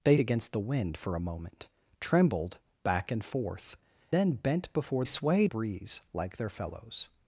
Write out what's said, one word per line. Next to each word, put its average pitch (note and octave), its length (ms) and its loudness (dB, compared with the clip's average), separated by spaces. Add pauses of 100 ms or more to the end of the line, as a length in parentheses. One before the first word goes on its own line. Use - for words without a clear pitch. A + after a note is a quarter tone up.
They D3 160 8
against A#2 320 0
the A2 80 0
wind G#2 380 -2
for F2+ 180 -2
a E2+ 40 -2
moment, E2+ 480 -8 (320)
trembled A2+ 580 2 (260)
back F2+ 260 0
and A2+ 140 -2
forth, G2 520 -6 (360)
then F3+ 200 4
bent C#3+ 400 0
before C3 320 0
swayed F3+ 480 2
breeze A2 560 -4 (120)
like F2 240 -4
their A2 120 -4
fellows. E2+ 600 -8 (180)